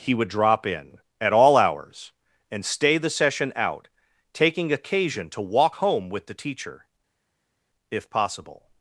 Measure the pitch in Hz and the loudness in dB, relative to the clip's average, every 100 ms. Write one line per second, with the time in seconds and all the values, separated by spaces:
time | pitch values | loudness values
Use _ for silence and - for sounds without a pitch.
0 | - 120 107 104 107 110 104 82 69 67 | -2 -2 -2 2 2 2 0 -6 -10 -20
1 | _ _ 107 110 135 135 95 73 71 - | _ _ 2 6 8 8 4 0 -12 -20
2 | - _ _ _ _ 107 - - 147 160 | -20 _ _ _ _ -10 -8 0 0 0
3 | 156 - 147 - 135 120 101 73 _ _ | -2 0 -2 0 -6 -2 -4 -4 _ _
4 | _ _ _ - 160 160 165 143 - 196 | _ _ _ 0 0 0 -4 -4 -2 -4
5 | 175 107 80 - 95 117 156 - 202 139 | -2 -6 -10 -10 -2 2 0 0 -2 -2
6 | 92 98 - 104 147 131 - 65 _ _ | -4 -10 -10 -12 -12 -12 -14 -16 _ _
7 | _ _ _ _ _ _ _ _ _ 110 | _ _ _ _ _ _ _ _ _ -8
8 | - 110 101 - 85 - _ _ | -4 -2 -2 -4 -16 -20 _ _